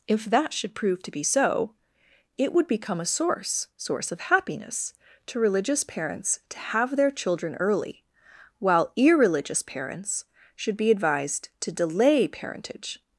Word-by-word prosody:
If 215 -1 +1
that 240 +9 +2
should 220 -5 -4
prove 185 -3 -1
to - - -10
be 145 - -7
so, 230 - +2 0.6
it 270 +5 0
would 345 -2 +4
become 210 -7 -2
a 170 - -5
source 315 - 0
source - - -4
of - - -8
happiness 370 +1 0 0.3
to 240 - -6
religious 215 +6 +2
parents - - -2
to - - -11
have 245 +5 -1
their 280 0 +4
children 175 - -3
early, 205 +4 -1 0.6
while 175 -4 +3
irreligious 240 - +5
parents 150 +9 -5 0.3
should 220 -2 -3
be 220 +1 +4
advised 145 -7 0
to - - -4
delay 180 - +4
parentage. - - -10
215 Hz, 145 wpm, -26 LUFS, 175-275 Hz, 0.6 s, irreligious